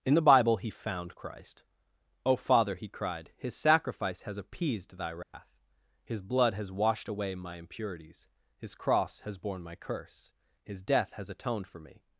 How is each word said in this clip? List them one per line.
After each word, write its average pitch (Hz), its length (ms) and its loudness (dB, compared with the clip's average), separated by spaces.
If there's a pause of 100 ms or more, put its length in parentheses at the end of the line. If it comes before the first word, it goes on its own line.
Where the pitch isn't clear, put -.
In 135 120 4
the 165 60 6
Bible 127 360 8
he 104 140 -6
found 90 460 -6
Christ. - 500 -14 (600)
"O 131 120 6
Father," 107 400 4
he 104 100 -8
cried, 87 480 -6
"His - 180 -6
sacrifice 139 680 2
has 101 160 -6
appeased 104 600 -4
Thy 85 140 -6
wrath; - 480 -14 (460)
His 113 160 -4
blood 117 320 2
has 101 180 -6
washed 107 380 0
away 101 260 -2
my 87 220 -8
impurities; 85 720 -10 (300)
His - 160 -10
cross 107 460 0
has 104 180 -8
borne 92 240 -4
my 85 120 -10
curse; - 600 -10 (280)
His 98 200 -10
death 117 300 0
has 95 180 -8
atoned 107 360 -4
for - 140 -16
me. 76 220 -18 (180)